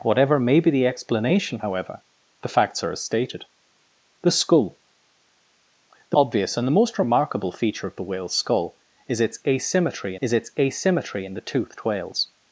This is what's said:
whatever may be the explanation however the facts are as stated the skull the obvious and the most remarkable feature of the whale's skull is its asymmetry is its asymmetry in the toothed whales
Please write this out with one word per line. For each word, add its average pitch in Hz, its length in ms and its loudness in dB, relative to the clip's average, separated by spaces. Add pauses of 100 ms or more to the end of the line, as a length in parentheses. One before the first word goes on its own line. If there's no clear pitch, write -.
whatever 131 360 4
may 127 200 4
be 165 120 4
the 131 160 2
explanation 123 720 0
however 92 440 -6 (400)
the - 60 -8
facts - 360 0
are 82 80 -2
as - 100 -8
stated 117 440 -4 (760)
the 175 100 2
skull - 460 2 (1300)
the 151 80 4
obvious 120 440 2
and 120 100 0
the 135 40 2
most 226 260 2
remarkable 120 540 0
feature - 360 -2
of - 80 -10
the 95 80 -8
whale's 92 320 -6
skull 90 400 0 (320)
is 113 140 0
its - 260 0
asymmetry 131 720 -2
is 120 140 0
its - 260 0
asymmetry 135 680 0
in 95 100 -10
the 101 80 -8
toothed - 420 -4
whales 92 460 -4 (200)